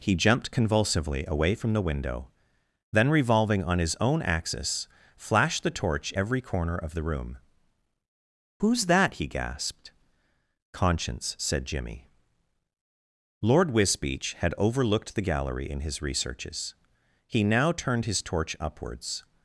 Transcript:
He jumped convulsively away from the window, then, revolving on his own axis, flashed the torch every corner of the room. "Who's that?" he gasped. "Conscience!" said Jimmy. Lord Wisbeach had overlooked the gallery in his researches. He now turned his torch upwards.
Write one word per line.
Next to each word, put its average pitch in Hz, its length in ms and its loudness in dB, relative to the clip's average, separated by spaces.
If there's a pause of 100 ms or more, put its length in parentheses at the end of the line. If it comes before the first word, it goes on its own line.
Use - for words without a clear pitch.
He 98 140 2
jumped 107 340 2
convulsively 98 760 0
away 78 260 2
from 110 200 -2
the 104 140 0
window, 67 400 -4 (640)
then, 113 200 4
revolving 110 520 4
on 87 140 2
his 82 240 2
own 143 220 2
axis, - 640 -4 (280)
flashed 120 460 2
the - 160 -4
torch 78 380 -4
every 117 260 -2
corner 85 360 -2
of 80 160 -6
the 82 80 -2
room. 64 360 -4 (1200)
"Who's 226 260 2
that?" 175 300 4
he 73 100 -2
gasped. - 640 -6 (840)
"Conscience!" - 640 -2
said - 280 -4
Jimmy. 58 440 -8 (1300)
Lord 147 300 4
Wisbeach 95 680 0
had 87 180 0
overlooked 113 580 0
the 98 120 -2
gallery 69 440 -2
in 69 100 -6
his 73 200 -6
researches. - 760 -6 (540)
He 107 160 2
now 120 260 4
turned 120 360 -2
his 104 140 -2
torch - 380 -4
upwards. - 640 -8 (220)